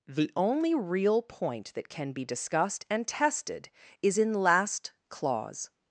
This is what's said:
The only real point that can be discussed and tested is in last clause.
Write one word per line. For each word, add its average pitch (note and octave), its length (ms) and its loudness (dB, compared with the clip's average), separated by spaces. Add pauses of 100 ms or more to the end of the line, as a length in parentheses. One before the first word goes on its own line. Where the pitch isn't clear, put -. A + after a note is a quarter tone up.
The D3+ 280 0
only D4+ 400 2
real G3 460 2
point B2 520 -6
that - 160 -8
can C#3 220 -6
be C3 140 -6
discussed D#3+ 640 -2
and A3+ 180 -2
tested - 640 -2 (320)
is G3 160 4
in A3 160 4
last F#3+ 600 2 (160)
clause. A2 640 -4 (200)